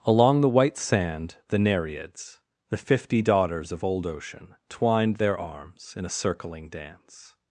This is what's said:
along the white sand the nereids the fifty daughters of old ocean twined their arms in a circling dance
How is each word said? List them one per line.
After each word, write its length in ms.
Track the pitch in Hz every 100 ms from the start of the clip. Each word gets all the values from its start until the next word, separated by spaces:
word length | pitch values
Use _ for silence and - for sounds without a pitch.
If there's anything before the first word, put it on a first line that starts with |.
along 380 | - 110 120 143
the 80 | 139
white 280 | 123 139 -
sand 580 | - 110 85 80 82 - _
the 100 | 101
nereids 800 | 104 95 78 73 - - - - _ _ _
the 60 | 107
fifty 440 | - 131 - 117
daughters 500 | 113 98 90 82 76
of 120 | 85
old 240 | 98 92 85
ocean 480 | 76 - - - _ _
twined 500 | - 120 113 110 104
their 200 | 104 90
arms 560 | 85 73 76 _ -
in 100 | -
a 100 | 90
circling 540 | - 98 85 87 82 80
dance 640 | 80 73 - _ - - _ _